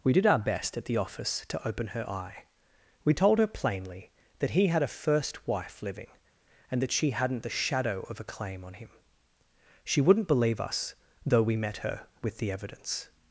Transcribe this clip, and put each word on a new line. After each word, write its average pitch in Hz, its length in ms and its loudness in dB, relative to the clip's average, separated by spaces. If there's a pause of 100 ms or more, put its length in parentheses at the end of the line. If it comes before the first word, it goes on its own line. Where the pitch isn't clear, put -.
We 131 100 4
did 190 120 4
our 165 140 6
best 101 380 -2
at 113 80 -8
the 117 120 0
office - 520 -4
to - 180 -4
open 113 200 -4
her 110 220 -6
eye; 92 360 -8 (580)
we 151 100 4
told 208 260 6
her 220 80 4
plainly 95 640 -4 (280)
that 131 120 0
he 185 160 4
had 165 140 2
a 139 60 2
first - 600 -2
wife - 360 -4
living, 98 240 -8 (640)
and 127 120 0
that 127 80 -2
she 147 200 0
hadn't 127 320 -2
the 117 60 -8
shadow 123 600 -2
of - 100 -8
a 110 60 -10
claim 95 400 -8
on 92 100 -14
him. - 160 -16 (960)
She - 160 0
wouldn't 190 260 6
believe 117 340 2
us, - 340 -6 (300)
though 120 180 6
we 110 140 2
met 110 240 -4
her - 280 -6 (160)
with - 160 -4
the 104 120 -2
evidence. - 580 -8 (220)